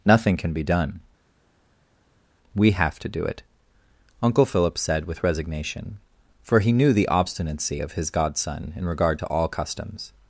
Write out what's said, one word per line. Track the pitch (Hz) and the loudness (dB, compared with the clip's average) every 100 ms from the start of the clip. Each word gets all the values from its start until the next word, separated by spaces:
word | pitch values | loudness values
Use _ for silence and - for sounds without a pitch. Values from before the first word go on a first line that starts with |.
"Nothing | 101 113 107 | 6 6 6
can | 90 87 | 0 -2
be | 80 | -2
done, | 76 87 73 87 - _ _ _ _ _ _ _ _ _ _ _ _ _ _ | 0 0 0 -6 -18 _ _ _ _ _ _ _ _ _ _ _ _ _ _
we | 98 107 | 2 4
have | 92 80 - | 4 0 0
to | - | -8
do | 82 | -4
it," | 78 - _ _ _ _ _ _ _ _ | -6 -6 _ _ _ _ _ _ _ _
Uncle | 120 117 135 | 2 4 4
Philip | 92 87 - | 4 2 0
said | - 80 80 | -2 -2 -2
with | 82 | -2
resignation, | 90 78 80 78 76 - 92 104 _ _ _ _ | 0 0 -4 -6 -8 -10 -12 -16 _ _ _ _
for | - 113 | 0 2
he | 104 | 4
knew | 120 143 | 4 4
the | 104 - | 4 2
obstinacy | 90 90 - 80 73 - 73 | 0 0 -4 -6 -4 -6 -6
of | 71 | -6
his | - 78 | -6 -4
godson | 82 78 - - 76 80 | -2 -2 -2 -8 -8 -10
in | 85 | -6
regard | 87 82 82 76 | -6 0 0 0
to | 85 | -4
all | 78 82 | -2 -2
customs. | - 80 - - 92 - _ | -4 -8 -8 -10 -12 -18 _